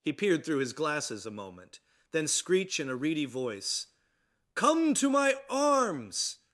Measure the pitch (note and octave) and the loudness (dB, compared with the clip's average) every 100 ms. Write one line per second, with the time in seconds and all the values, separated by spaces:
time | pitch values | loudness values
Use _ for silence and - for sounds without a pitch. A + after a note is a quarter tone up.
0 | D#3 C#3+ G3+ E3 D#3 C#3+ C3 A2 D3+ D3 | -4 0 2 2 2 -2 -2 -2 -2 -2
1 | - G#2+ A2 G#2 F#2+ F2+ F#2 - _ _ | -4 -8 -10 -10 -12 -16 -20 -20 _ _
2 | _ D#3+ D3+ - - F#3 F#3 - C3+ B2+ | _ -2 0 0 2 2 2 -4 -4 -2
3 | D3+ D#3 C#3 B2 B2 G2+ - - - _ | -2 -2 -4 -4 -4 -4 -4 -6 -6 _
4 | _ _ _ _ _ - B3 D#4+ D#4+ C4 | _ _ _ _ _ 0 2 4 2 4
5 | C#4 C#4 C#4 C4+ - C4+ D4 C#4 A#3 D3 | 4 4 4 2 -2 2 4 4 2 -2
6 | G#2 - - - _ | -6 -6 -6 -8 _